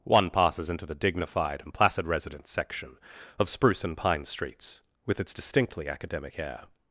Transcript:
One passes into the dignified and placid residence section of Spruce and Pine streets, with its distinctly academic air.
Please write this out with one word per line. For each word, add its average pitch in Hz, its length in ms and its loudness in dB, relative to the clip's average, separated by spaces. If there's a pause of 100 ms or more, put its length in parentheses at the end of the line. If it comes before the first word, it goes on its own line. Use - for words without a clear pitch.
One 98 280 6
passes 87 380 4
into 85 180 -4
the 76 80 -8
dignified 82 680 -2
and - 120 -14
placid 95 340 2
residence 76 420 -4
section - 480 -8 (420)
of 101 100 4
Spruce - 340 2
and 82 140 -4
Pine 82 280 0
streets, - 560 -10 (240)
with 104 140 -2
its 95 140 -6
distinctly - 560 0
academic 69 500 -8
air. 71 260 -8 (260)